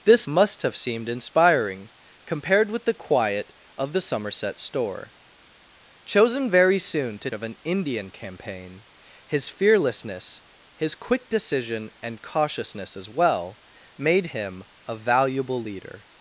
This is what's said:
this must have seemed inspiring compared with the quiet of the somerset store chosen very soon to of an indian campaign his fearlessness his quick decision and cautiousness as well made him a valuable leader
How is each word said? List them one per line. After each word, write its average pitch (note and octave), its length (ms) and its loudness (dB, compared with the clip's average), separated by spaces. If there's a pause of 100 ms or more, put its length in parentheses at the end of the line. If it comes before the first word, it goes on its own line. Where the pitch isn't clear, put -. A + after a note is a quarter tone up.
this A#3 240 6
must F3 360 2
have B2+ 140 -2
seemed A2+ 320 -4
inspiring A#2+ 800 2 (340)
compared F#3+ 460 2
with A#3 140 -6
the A3+ 100 0
quiet G#2+ 580 0 (240)
of C#3 160 -4
the F3+ 80 0
somerset G#2+ 580 -4
store G2+ 560 -6 (880)
chosen A#3+ 440 4
very F#3 300 6
soon B2 400 -2
to C3 120 -6
of G#2+ 120 -6
an A2+ 200 -8
indian C#3 480 -2
campaign F#2 720 -12 (420)
his D3 220 0
fearlessness C3+ 920 0 (320)
his D#3 220 -2
quick - 320 -2
decision A#2 640 -2 (100)
and A#2 200 -10
cautiousness A#2+ 760 -4
as G2 120 -12
well A2 520 0 (360)
made E3+ 300 0
him F#2+ 380 -8 (220)
a A2+ 100 -6
valuable B2+ 680 0
leader G#2 460 -12 (140)